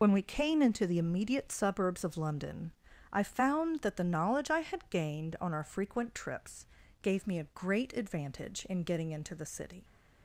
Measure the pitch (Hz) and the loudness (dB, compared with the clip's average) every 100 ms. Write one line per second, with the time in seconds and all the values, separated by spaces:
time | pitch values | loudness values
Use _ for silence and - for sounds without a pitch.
0 | 208 196 - - 302 311 262 208 185 175 | 8 6 2 0 4 6 6 4 2 2
1 | 165 175 214 269 - - 202 190 185 180 | 2 0 0 0 -2 0 0 2 0 0
2 | 175 160 156 151 147 - 160 - - - | -4 -2 -2 -2 -6 -8 -10 -12 -20 -20
3 | - 196 202 - 262 302 330 320 208 - | -4 -2 0 2 2 2 0 0 -2 0
4 | 175 165 180 269 285 320 311 349 - 185 | 0 2 2 0 2 0 0 -8 -2 -2
5 | 156 151 160 165 175 156 151 - 202 240 | -2 -4 -6 -4 -2 -2 -4 -4 -2 -2
6 | 233 - - 127 - - - - - - | -4 -6 -6 -8 -10 -18 -18 -20 -20 -2
7 | 202 190 - 170 147 - 180 202 262 - | 0 2 0 -4 -4 -4 2 2 2 -4
8 | 208 160 143 - - - - 185 170 170 | -4 -4 -4 -8 -8 -10 -4 -2 0 0
9 | 160 151 151 165 151 - 147 185 - - | 0 -6 -8 -8 -8 -8 -10 -12 -20 -20
10 | - - | -20 -20